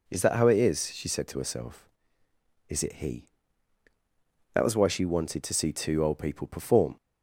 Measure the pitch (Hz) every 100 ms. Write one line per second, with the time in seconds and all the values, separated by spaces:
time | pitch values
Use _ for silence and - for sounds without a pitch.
0 | _ 92 104 117 120 107 117 73 - -
1 | - - - 69 64 - 60 - _ _
2 | _ _ _ _ _ _ _ 73 78 -
3 | 73 60 _ _ _ _ _ _ _ _
4 | _ _ _ _ _ - - 110 98 -
5 | 90 85 80 - - - 80 - - 78
6 | 78 76 78 - - 85 - 117 76 -
7 | _ _